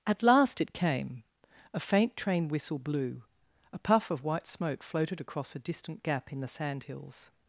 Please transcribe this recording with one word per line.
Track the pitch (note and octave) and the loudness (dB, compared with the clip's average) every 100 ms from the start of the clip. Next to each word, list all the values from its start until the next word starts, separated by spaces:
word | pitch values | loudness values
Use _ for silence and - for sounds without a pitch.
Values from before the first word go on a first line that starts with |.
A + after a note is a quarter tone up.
| - | 0
At | G#3 | 4
last | A#3 C4 C4 - | 8 8 6 2
it | - | -4
came: | - F3 C3+ C3+ B2+ _ _ _ - - | 0 2 2 -2 -10 _ _ _ -20 -8
a | D#3 | -8
faint | - G3+ A3+ - | 2 4 4 0
train | - F3+ D#3+ | 0 0 0
whistle | D3+ - D3 | -2 -4 -6
blew, | C3 D3 C3 B2 - _ _ _ _ | -2 -2 -2 -6 -14 _ _ _ _
a | - | -8
puff | - A3 - | 4 4 4
of | D3+ | -4
white | D3 D#3+ - | -2 -4 -6
smoke | - E3 C3 | -4 -4 -4
floated | - E3 D#3+ F3 | -4 -2 -2 -4
across | C#3 D3+ C#3 | -6 -6 -6
a | C#3+ | -8
distant | D3 D#3+ - D#3 | -8 -8 -8 -8
gap | - C#3 - | -4 -4 -4
in | C#3 | -8
the | C3+ | -8
sandhills. | - D3 C#3 - C3+ C#3 - - _ | -6 -6 -6 -8 -12 -12 -14 -16 _